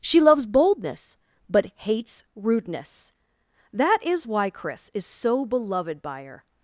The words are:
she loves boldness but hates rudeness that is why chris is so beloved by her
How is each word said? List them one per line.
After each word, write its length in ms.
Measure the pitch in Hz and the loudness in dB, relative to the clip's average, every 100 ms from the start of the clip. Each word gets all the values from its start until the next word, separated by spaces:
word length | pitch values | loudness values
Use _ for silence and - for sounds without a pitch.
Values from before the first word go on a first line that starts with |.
she 180 | - 330 | 4 6
loves 280 | 302 294 226 | 8 6 4
boldness 680 | 240 359 392 170 156 - - _ _ - | 4 4 2 -2 -8 -10 -12 _ _ 0
but 200 | 208 - _ | 0 0 _
hates 460 | 202 220 226 - _ | -4 -4 -4 -14 _
rudeness 760 | 220 208 226 - 147 147 - - _ _ _ _ _ _ | -6 0 0 -2 -12 -8 -10 -10 _ _ _ _ _ _
that 280 | 208 311 440 | -2 0 0
is 260 | 330 349 240 | 0 -4 -2
why 220 | 214 196 | -2 -2
chris 420 | - 160 117 - | -4 -10 -10 -10
is 120 | 202 - | -8 -8
so 400 | - 233 254 247 | -4 -2 0 0
beloved 560 | 247 214 185 165 151 | -4 -2 -4 -4 -8
by 220 | 147 135 | -10 -12
her 200 | 135 123 _ _ | -14 -20 _ _